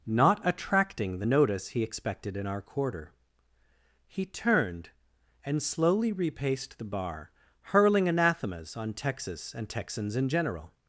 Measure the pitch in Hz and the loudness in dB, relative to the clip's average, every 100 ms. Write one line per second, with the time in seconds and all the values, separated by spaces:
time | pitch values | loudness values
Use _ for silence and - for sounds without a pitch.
0 | - 110 147 208 180 - - 196 196 - | 0 4 6 6 0 -2 2 2 2 -2
1 | 95 92 107 139 131 98 - 123 110 - | -4 0 2 4 4 2 -2 -2 -2 -4
2 | 110 98 107 95 98 101 - 143 135 92 | -6 -6 -6 -4 -4 -4 -4 -2 -2 -4
3 | 78 _ _ _ _ _ _ _ _ _ | -12 _ _ _ _ _ _ _ _ _
4 | _ - 190 - 226 208 101 85 82 _ | _ -8 -6 -4 2 2 2 -6 -12 _
5 | _ _ _ _ - 147 - - 160 202 | _ _ _ _ -4 -4 -4 2 2 4
6 | 226 190 170 - 139 131 - - 110 98 | 0 0 -4 -2 -4 -4 -6 -12 -6 -4
7 | 90 78 78 _ _ _ - 196 208 202 | -4 -6 -12 _ _ _ 2 4 6 4
8 | 180 170 170 165 104 85 78 117 110 104 | 2 4 2 2 -6 -6 -10 -8 -6 -4
9 | 143 127 - 82 - 127 110 113 - - | -4 -4 -8 -10 -10 -10 -6 -6 -6 -6
10 | 104 113 131 165 160 82 76 _ | -4 -2 0 0 -2 -4 -10 _